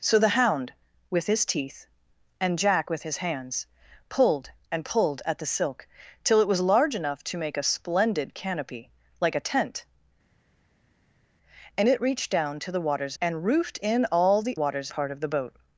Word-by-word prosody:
So 220 - +6
the 215 -1 +5
hound 205 - +2 0.4
with 175 -2 0
his 210 +1 +3
teeth, 140 -5 -3 0.5
and 180 -2 0
Jack 185 -3 +3
with 165 -2 -4
his 155 -3 -3
hands, 130 - -4 0.4
pulled 135 -2 +3 0.2
and 165 -1 -2
pulled 155 -11 0
at - - -1
the - - -8
silk - - -2 0.4
till 220 -2 +6
it 215 - +2
was 200 -3 +2
large 220 +10 +4
enough 145 -7 -4
to 180 - -4
make 155 -3 -4
a 145 - -1
splendid 175 +1 +1
canopy, 145 -11 -6 0.3
like - - +1
a - - -2
tent; - - -1 1.9
and 205 +5 +4
it 265 - +4
reached 255 +1 0
down 150 -1 -1
to 180 - -7
the 180 -2 -3
water's 140 -2 -2
and 170 -2 -1
roofed 310 - +1
in 230 +3 +2
all 185 +3 +4
the 250 +3 -3
water's 140 -2 -2
part 145 -2 -4
of 140 - -10
the 155 - -2
boat. 140 -5 -3
170 Hz, 180 wpm, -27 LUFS, 145-210 Hz, 1.9 s, So